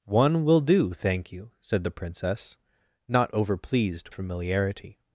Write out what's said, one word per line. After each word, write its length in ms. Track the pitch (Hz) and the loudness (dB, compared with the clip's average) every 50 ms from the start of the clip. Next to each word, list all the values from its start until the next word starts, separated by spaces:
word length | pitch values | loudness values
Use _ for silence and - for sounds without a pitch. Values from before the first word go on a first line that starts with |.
| _ | _
"One 380 | 101 101 113 131 147 165 165 156 | 2 4 4 4 4 4 2 4
will 180 | 151 165 160 | 4 4 4
do, 340 | 143 143 185 202 135 90 90 | 6 4 4 4 4 0 -2
thank 360 | - - 98 92 92 87 - | -2 -2 0 0 -2 -4 -8
you," 200 | - 90 104 117 _ _ | -14 -16 -16 -16 _ _
said 220 | _ - 113 98 87 | _ -2 -2 0 0
the 100 | - - | -2 -6
Princess, 640 | - 92 85 80 - - 90 101 - - - - _ _ _ _ _ _ _ _ _ _ | -6 -10 -10 -8 -4 -4 -4 -4 -4 -8 -18 -20 _ _ _ _ _ _ _ _ _ _
not 240 | - 120 123 123 - - | 0 2 2 2 2 0
overpleased 800 | 107 107 101 101 90 - - - 123 110 95 85 82 - - | -2 0 0 -2 -4 -2 -2 0 0 0 0 -4 -8 -12 -16
familiarity. 920 | - - 95 92 90 87 87 90 95 98 98 98 98 - - 98 101 _ _ _ | -12 -10 -8 -6 -6 -6 -2 0 0 0 0 0 -4 -6 -14 -18 -20 _ _ _